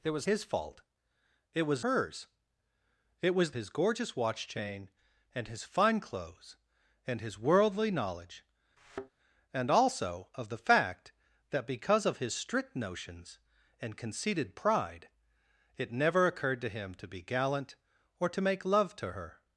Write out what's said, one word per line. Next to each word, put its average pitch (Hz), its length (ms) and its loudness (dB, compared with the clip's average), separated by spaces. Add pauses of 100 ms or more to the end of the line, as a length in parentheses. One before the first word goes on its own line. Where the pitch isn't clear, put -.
It 160 80 0
was 151 160 -2
his 196 220 2
fault; - 360 -4 (720)
it 160 120 2
was 147 200 2
hers. 202 440 0 (920)
It 180 140 2
was 175 180 4
his 110 160 -6
gorgeous 220 460 0
watch 113 320 -2
chain 101 420 -8 (460)
and 113 120 -4
his 113 160 -10
fine 214 360 4
clothes - 580 -10 (480)
and 120 160 -4
his 107 160 -8
worldly 196 540 4
knowledge, 92 520 -4 (1080)
and 131 200 0
also 98 640 2
of 101 140 -8
the 117 140 -8
fact 139 480 2 (380)
that 123 160 -2
because 202 400 2
of 175 120 2
his 120 180 -2
strict - 400 -4
notions 87 640 -8 (400)
and 110 180 -8
conceited 120 580 -4
pride 110 520 0 (680)
it 113 160 -4
never 165 360 4
occurred 131 340 -2
to 120 80 -2
him 95 240 -6
to 95 140 -12
be 92 140 -10
gallant 135 540 -2 (440)
or 175 100 0
to 190 120 -2
make 190 240 0
love 196 300 2
to 95 160 -6
her. 85 300 -12 (160)